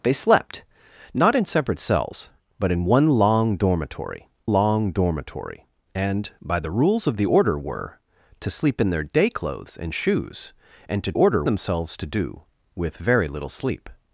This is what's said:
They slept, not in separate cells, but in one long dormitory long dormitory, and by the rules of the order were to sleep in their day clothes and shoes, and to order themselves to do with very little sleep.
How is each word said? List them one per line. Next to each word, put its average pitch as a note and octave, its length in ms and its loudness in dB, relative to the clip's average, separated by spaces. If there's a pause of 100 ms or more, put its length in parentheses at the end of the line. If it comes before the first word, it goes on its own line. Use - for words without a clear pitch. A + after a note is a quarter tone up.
They C3+ 100 2
slept, - 500 2 (500)
not F3 220 4
in A#3+ 100 2
separate C3 340 -2
cells, - 500 -2 (300)
but F#2+ 120 0
in F2 140 0
one C3+ 260 4
long A2 440 4
dormitory D#2+ 760 -2 (160)
long G#2+ 460 2
dormitory, D2 760 -4 (280)
and G2 340 -2 (120)
by F2 180 -2
the D#2 120 -4
rules E3+ 360 2
of A#2+ 100 0
the G2+ 80 2
order A#2 320 2
were A1 420 -8 (420)
to G2+ 100 -4
sleep - 280 0
in G#2 100 2
their D#2+ 140 0
day D#3 260 2
clothes - 480 -8
and E2 160 -6
shoes, - 600 -2 (360)
and G2 140 -2
to F#2 100 -4
order A#2+ 320 4
themselves F2 540 -2
to - 80 -6
do D2+ 360 -4 (320)
with E2+ 220 -4
very G2 320 2
little C#2+ 220 -6
sleep. - 400 -6 (240)